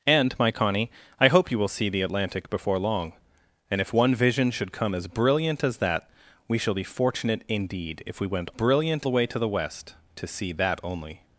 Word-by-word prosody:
And, 145 -4 +6
my 115 -2 +5
Connie, 105 +1 0 0.3
I 135 - +10
hope 180 +3 +5
you 120 - 0
will 100 - +2
see 105 +1 -2
the 95 0 -1
Atlantic 95 0 -3
before 95 -2 -1
long; 95 -5 -2 0.6
and 100 - 0
if 95 - -2
one 120 +3 +5
vision 125 +1 +3
should 105 -5 -4
come 105 -3 -2
as 90 +1 -5
brilliant 145 +7 +1
as 130 -5 0
that, 85 -4 -1 0.4
we 115 0 +1
shall 110 -1 0
be 95 -1 -3
fortunate 120 -1 -1
indeed, 95 -7 -5
if - - -11
we 100 - -2
went 90 -3 -4
brilliant 140 +5 +1
the 135 - -1
way 125 -1 +3
to 120 0 -5
the 115 -1 0
west 100 -1 -5 0.2
to - - -8
see 90 - -6
that 95 +2 0
only." 80 -3 -9
110 Hz, 210 wpm, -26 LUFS, 95-125 Hz, 0.6 s, I